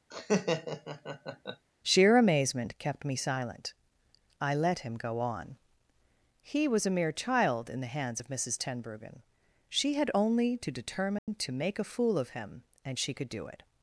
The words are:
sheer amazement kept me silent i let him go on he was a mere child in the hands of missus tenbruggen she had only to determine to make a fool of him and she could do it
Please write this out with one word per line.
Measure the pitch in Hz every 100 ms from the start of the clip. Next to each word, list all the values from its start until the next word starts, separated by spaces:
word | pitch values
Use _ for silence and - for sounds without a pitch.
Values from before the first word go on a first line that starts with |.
| _ - - 196 - 156 - 147 - 147 151 - - - - - _ _
sheer | - 190 190 240
amazement | 220 151 135 131 113 -
kept | 147 139
me | 143 127
silent | - 131 120 - - - _ _ _ _ _ _
i | 143
let | 143 165 175
him | 123 113
go | 117 117
on | 120 104 - 135 _ _ _ _ _ _ _ _
he | - 285 302
was | 220 196
a |
mere | 180 160
child | - - 254 185 117 120
in | 127
the | 123
hands | 147 127 117
of | -
missus | 131 123 107
tenbruggen | - 123 117 107 110 - - _ _ _ _
she | - 285
had | 285 294
only | 202 220 233 240 247
to | -
determine | 127 - - 190 202 - 208
to | -
make | 131 170 202
a |
fool | 202 - 240 180
of | 123
him | 120 104 - _ _
and | 135 127
she | -
could | 135 131
do | 110 73
it | - - _